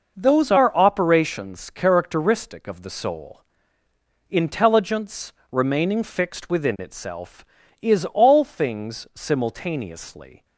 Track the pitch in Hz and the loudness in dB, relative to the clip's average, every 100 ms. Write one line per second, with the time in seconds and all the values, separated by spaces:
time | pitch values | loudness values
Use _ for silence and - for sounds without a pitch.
0 | _ 196 233 302 302 202 254 - 196 202 | _ -2 2 2 4 4 4 4 4 4
1 | 170 165 156 - 98 90 - - 185 180 | 4 4 2 -6 -12 -14 -16 -2 2 2
2 | 170 160 160 220 - 85 - 90 92 - | 2 -2 0 -2 -4 -16 -14 -12 -12 -8
3 | 104 82 71 - _ _ _ _ _ _ | -8 -8 -12 -20 _ _ _ _ _ _
4 | _ _ _ 185 160 - 220 220 190 220 | _ _ _ -2 -2 0 4 4 0 -6
5 | 208 - - _ _ 127 131 143 175 214 | -6 -14 -18 _ _ -2 0 0 0 -2
6 | 214 - 180 - - 175 143 101 92 - | -4 -4 -6 -6 -6 -2 -2 -4 -10 -12
7 | 95 87 87 - _ _ _ _ 226 202 | -12 -12 -14 -18 _ _ _ _ 0 0
8 | 156 - 247 294 285 - 139 107 107 110 | 0 4 6 6 2 -4 -4 -4 -10 -12
9 | - - - 139 117 - 180 156 98 82 | -18 -18 -4 -2 -2 -4 -8 -6 -8 -12
10 | - 82 67 - _ | -16 -18 -20 -20 _